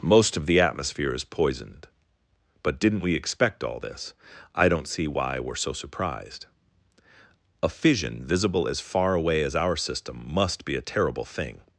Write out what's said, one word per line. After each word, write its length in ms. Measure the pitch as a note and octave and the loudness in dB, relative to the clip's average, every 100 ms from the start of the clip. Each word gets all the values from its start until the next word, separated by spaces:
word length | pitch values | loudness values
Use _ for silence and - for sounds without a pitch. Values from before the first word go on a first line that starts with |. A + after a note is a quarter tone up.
"Most 320 | D#2+ A2 G#2+ | 8 6 6
of 120 | - D2+ | 0 4
the 120 | F2 | 4
atmosphere 540 | F2 C2 C#2 - C#2 | 4 0 -6 -4 -2
is 100 | B1+ | -4
poisoned. 640 | - - D2+ B1 G1+ - - _ _ _ _ _ _ _ | -6 0 0 0 -10 -18 -20 _ _ _ _ _ _ _
But 160 | - C#2 | -4 2
didn't 220 | A2 G#2 | 2 2
we 120 | F2+ | 0
expect 500 | D#2 - - A#2+ - | 0 -4 0 0 0
all 160 | B1 A#1 | -6 -6
this? 360 | - - - - - - - | -10 -12 -14 -16 -20 -20 -8
I 120 | - F2 | 2 4
don't 200 | E2 C#2 | 4 -2
see 200 | - D#2 | -4 -2
why 320 | C#2 C2 C2 | -2 -2 -4
we're 140 | B1 | -6
so 200 | B1 - | -6 -6
surprised. 720 | C2+ C#2+ - F2+ A#1 G1+ - - _ _ _ _ _ _ - - _ _ _ | -6 -10 -6 -4 -6 -12 -18 -20 _ _ _ _ _ _ -20 -20 _ _ _
A 60 | - | -2
fission 560 | - D#3+ A#2+ B1+ A#1 | 4 4 4 -2 -8
visible 420 | B1+ F2+ G2+ F2+ B1 | -2 0 2 2 0
as 140 | - | -4
far 340 | - F#2 F#2 | -2 2 2
away 280 | F2+ E2 D#2+ | 2 2 0
as 140 | C#2+ D#2+ | 0 0
our 200 | F2+ D#2 | 0 -2
system 480 | - - - A#1+ A#1 | -4 -6 -10 -12 -4
must 380 | E2 G2 - | 0 0 -2
be 120 | - C2+ | -6 -6
a 160 | - | -4
terrible 340 | G#2+ D#2+ A#1 - | -2 0 -2 -8
thing." 340 | - C#2 G1+ _ | -8 -8 -10 _